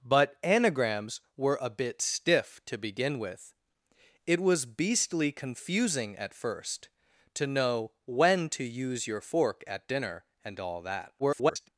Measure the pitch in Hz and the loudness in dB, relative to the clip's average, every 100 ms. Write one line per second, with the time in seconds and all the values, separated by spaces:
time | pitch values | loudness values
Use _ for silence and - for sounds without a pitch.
0 | 123 139 143 - 165 220 233 135 117 104 | 6 6 6 0 2 4 4 4 0 0
1 | 107 - _ - 135 143 123 107 123 - | -6 -12 _ -2 0 0 -4 -4 -6 -2
2 | - - - 165 - - - 113 107 101 | -4 -2 4 2 2 -16 -10 -6 -6 -2
3 | 131 139 101 92 - _ _ _ _ _ | -2 -2 -4 -8 -16 _ _ _ _ _
4 | _ _ - 170 185 175 123 113 180 233 | _ _ -2 2 4 2 0 -2 0 2
5 | - 170 147 - 131 120 - 190 240 143 | 0 0 -2 -2 -10 -8 -2 0 2 0
6 | 107 101 101 - 120 90 - - - _ | -4 -8 -12 -6 -6 -6 -8 -10 -12 _
7 | _ _ _ - 143 135 127 120 110 _ | _ _ _ -6 -2 0 0 0 -4 _
8 | - 123 170 185 160 - 123 120 131 123 | -6 4 6 6 0 -4 -6 -4 -4 -4
9 | 113 104 - 165 127 - - 98 - 135 | -4 -6 -2 0 0 -2 -10 -12 -4 -4
10 | 113 85 _ _ 107 98 90 87 87 95 | -4 -8 _ _ -14 -8 -8 -6 -6 -8
11 | - _ 139 143 139 - _ | -8 _ 0 2 0 0 _